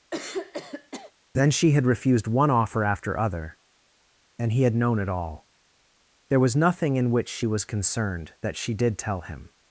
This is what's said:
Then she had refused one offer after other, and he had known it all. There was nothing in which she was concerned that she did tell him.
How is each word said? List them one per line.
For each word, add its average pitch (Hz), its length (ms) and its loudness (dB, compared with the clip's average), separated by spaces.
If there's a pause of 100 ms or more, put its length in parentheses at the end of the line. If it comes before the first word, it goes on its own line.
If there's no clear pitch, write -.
(1400)
Then 139 140 4
she 156 220 2
had 143 120 4
refused 123 420 2
one 127 240 2
offer 113 320 0
after 101 360 -2
other, 87 400 -4 (800)
and 117 140 -2
he 127 100 2
had 123 120 4
known 120 240 2
it 98 120 -2
all. 85 360 -6 (840)
There 135 100 4
was 127 160 2
nothing 160 400 2
in 123 140 2
which 117 180 2
she - 180 -4
was 107 200 0
concerned 95 800 -2
that 104 120 -4
she - 200 -6
did 110 240 0
tell 95 240 -4
him. 69 260 -14 (240)